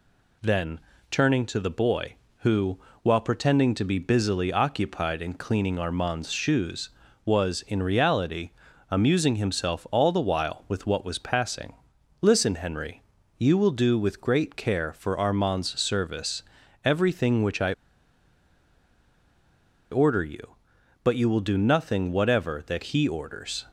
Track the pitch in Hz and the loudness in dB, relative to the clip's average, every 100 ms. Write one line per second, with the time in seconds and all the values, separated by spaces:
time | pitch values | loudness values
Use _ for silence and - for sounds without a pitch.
0 | _ _ _ _ 107 98 82 82 _ _ | _ _ _ _ 0 0 -2 -8 _ _
1 | _ - 135 131 113 110 92 87 120 85 | _ 2 4 4 0 -2 -2 0 0 0
2 | - - _ _ 120 107 95 92 - - | -4 -14 _ _ 2 2 0 -4 -14 -2
3 | 120 113 - 117 143 139 131 110 95 95 | 2 2 2 0 2 4 4 2 0 -2
4 | 87 120 107 92 90 90 139 - 95 - | 2 2 2 0 0 0 -2 -2 -6 -2
5 | 82 82 87 87 - 110 98 90 85 87 | -4 -4 -8 -10 -2 0 0 -2 -2 -2
6 | 90 82 78 - - 151 85 87 - _ | -2 -4 -6 -4 0 0 -2 -8 -12 _
7 | - _ - 107 95 87 - 101 92 104 | -20 _ 0 2 2 -4 -4 -2 0 2
8 | 160 135 85 82 85 _ - - _ 98 | 2 0 -2 -8 -10 _ -20 -20 _ 2
9 | 117 180 156 107 101 - 90 85 - 110 | 2 4 2 0 -2 -2 -4 -6 -2 2
10 | 156 180 110 80 78 - - 98 - 101 | 2 2 0 0 -2 -6 -8 -6 -2 -2
11 | 90 82 - 123 123 - - - _ _ | -2 -10 -4 -2 -2 -8 -12 -18 _ _
12 | _ _ 196 220 117 85 87 76 76 - | _ _ 2 4 2 -2 -6 -6 -8 -12
13 | _ _ _ _ 123 185 202 120 120 117 | _ _ _ _ 2 4 2 2 2 2
14 | 101 - - 135 156 - - 92 80 - | 0 -2 0 0 0 -4 -2 -2 -4 -6
15 | 98 92 101 101 98 92 92 - - 104 | -4 0 0 2 0 0 -4 -6 -2 -2
16 | 85 76 - - - - _ _ 135 151 | -4 -6 -8 -10 -12 -20 _ _ -2 0
17 | 185 175 123 120 104 - 92 98 _ _ | 0 0 0 2 0 0 -4 -4 _ _
18 | _ _ _ _ _ _ _ _ _ _ | _ _ _ _ _ _ _ _ _ _
19 | _ _ _ _ _ _ _ _ _ 120 | _ _ _ _ _ _ _ _ _ 2
20 | 151 110 80 - - _ _ _ _ _ | 2 2 -4 -8 -16 _ _ _ _ _
21 | - 120 117 110 98 98 107 156 - 101 | 0 2 2 2 2 2 4 2 0 -2
22 | 90 90 107 120 82 76 - 85 - 147 | 0 2 2 2 0 -10 -6 -6 -2 0
23 | 139 80 73 - - - - | 0 -2 -8 -14 -10 -10 -10